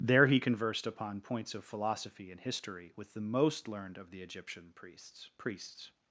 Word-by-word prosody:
There 130 +4 +10
he 135 -1 +7
conversed 115 -4 +1
upon 105 -2 -6
points 110 +3 -5
of 105 -3 -10
philosophy 105 -3 -4
and 90 - -15
history 90 -7 -6
with 105 -1 -14
the 110 - -6
most 135 +9 +2
learned 100 -4 -9
of 95 -3 -15
the 95 -1 -13
Egyptian 90 -1 -12
priests - - -17
priests. - - -8
105 Hz, 175 wpm, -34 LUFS, 95-115 Hz, -, There